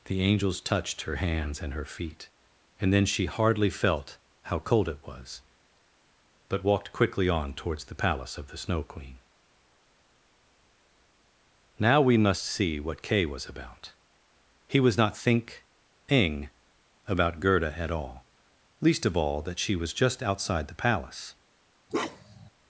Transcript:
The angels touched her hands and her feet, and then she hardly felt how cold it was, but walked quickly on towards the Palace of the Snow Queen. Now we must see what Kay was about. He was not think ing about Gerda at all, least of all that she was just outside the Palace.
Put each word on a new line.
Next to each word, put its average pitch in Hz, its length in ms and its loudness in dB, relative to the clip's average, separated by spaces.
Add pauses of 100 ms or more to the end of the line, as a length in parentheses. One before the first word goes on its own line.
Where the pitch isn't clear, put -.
The 95 160 -2
angels 98 400 2
touched - 400 -2
her 80 160 -4
hands 80 440 -2
and 73 120 -6
her 73 120 -6
feet, - 440 -10 (500)
and 95 140 4
then 101 120 6
she 98 200 0
hardly 104 440 2
felt 82 480 0 (260)
how - 160 -2
cold 101 300 2
it 71 160 -10
was, - 360 -14 (1080)
but 95 140 -2
walked 98 300 0
quickly 101 360 2
on 76 240 0
towards 78 320 -6
the - 100 -12
Palace 73 420 -2
of 73 100 -12
the - 100 -14
Snow 82 260 -4
Queen. 67 360 -14 (2500)
Now 123 220 6
we 127 160 6
must 104 280 4
see 80 340 -2
what 76 220 -6
Kay 101 240 0
was 69 220 -8
about. - 460 -14 (760)
He 139 120 4
was 123 180 6
not 110 200 2
think - 480 0 (420)
ing 78 420 2 (580)
about 85 320 0
Gerda 82 380 2
at 82 140 -4
all, 69 340 -8 (560)
least 156 240 2
of 92 100 0
all 76 280 0
that 87 160 -6
she - 160 -2
was 85 180 -4
just - 300 0
outside 95 440 -2
the - 80 -14
Palace. - 600 -4 (1300)